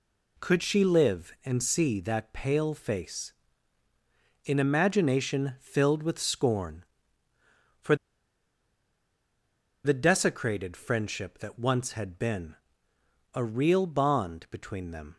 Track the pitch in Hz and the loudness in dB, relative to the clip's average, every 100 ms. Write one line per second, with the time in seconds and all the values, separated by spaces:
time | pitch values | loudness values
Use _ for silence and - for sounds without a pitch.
0 | _ _ _ _ - 180 - 202 190 170 | _ _ _ _ 0 0 2 2 4 6
1 | 131 90 - - 135 123 123 - 156 101 | 4 2 -8 -14 -4 -2 0 0 0 0
2 | 90 113 - - 135 147 156 151 - 98 | -2 -4 -4 -8 -2 0 0 -4 -4 -4
3 | 80 - - _ _ _ _ _ _ _ | -6 -12 -12 _ _ _ _ _ _ _
4 | _ _ _ _ - 139 139 147 196 202 | _ _ _ _ -2 0 2 4 2 4
5 | 151 131 131 139 139 123 - 143 143 156 | 2 2 0 -2 -4 -6 -4 2 4 2
6 | 156 160 - - 131 104 85 80 - _ | -2 -4 -4 2 2 2 -4 -10 -20 _
7 | _ _ _ _ _ _ _ _ - 151 | _ _ _ _ _ _ _ _ 0 0
8 | _ _ _ _ _ _ _ _ _ _ | _ _ _ _ _ _ _ _ _ _
9 | _ _ _ _ _ _ _ _ 139 135 | _ _ _ _ _ _ _ _ -2 2
10 | 156 185 185 - 120 101 90 85 - 117 | 4 4 2 0 -4 -4 -6 -12 -2 -2
11 | 104 - 92 _ 107 - 120 127 127 - | -2 -6 -10 _ -12 -4 0 0 -2 -8
12 | 98 87 117 101 82 - _ _ _ _ | -8 -4 -2 -2 -6 -14 _ _ _ _
13 | _ _ _ 135 117 113 151 185 185 143 | _ _ _ -6 -4 0 2 2 2 2
14 | 143 139 90 82 - - - 98 90 82 | 2 2 0 -8 -12 -14 -8 -8 -8 -10
15 | 76 | -12